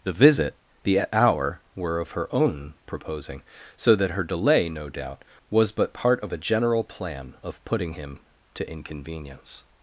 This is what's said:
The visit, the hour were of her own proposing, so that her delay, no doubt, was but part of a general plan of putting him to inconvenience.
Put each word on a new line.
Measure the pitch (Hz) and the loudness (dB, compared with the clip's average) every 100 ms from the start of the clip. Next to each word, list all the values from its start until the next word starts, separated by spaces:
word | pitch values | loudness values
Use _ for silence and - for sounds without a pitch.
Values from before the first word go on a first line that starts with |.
The | 98 | -4
visit, | 87 143 139 73 - _ _ | 8 8 8 0 -4 _ _
the | 98 95 90 | 2 2 2
hour | 107 120 80 69 - _ | 4 4 2 -2 -6 _
were | - 87 82 | -6 -2 -2
of | 85 | -4
her | 87 82 | -6 -4
own | 131 147 73 73 - | 0 0 -2 -12 -16
proposing, | - 87 - 76 - 67 - - - | -12 -10 -8 -8 -8 -12 -16 -20 -20
so | - - | 0 4
that | 104 95 | 6 4
her | 87 | 0
delay, | 85 87 110 151 85 | -4 0 2 2 0
no | 78 73 | -6 -8
doubt, | 69 67 71 - - _ | -8 -10 -12 -18 -20 _
was | 110 110 | 2 2
but | - 98 | 0 -2
part | - 123 123 | 0 0 2
of | 95 | -2
a | 82 | -6
general | - 110 120 117 | 0 0 2 0
plan | 110 - 90 69 65 - | -2 -8 -8 -8 -12 -12
of | 87 - | -12 -12
putting | - 110 85 | -6 -4 -4
him | 80 71 69 _ _ _ | -6 -12 -14 _ _ _
to | - - | -10 -8
inconvenience. | 80 73 76 73 82 71 67 - - _ _ | -8 -10 -10 -8 -10 -10 -14 -12 -12 _ _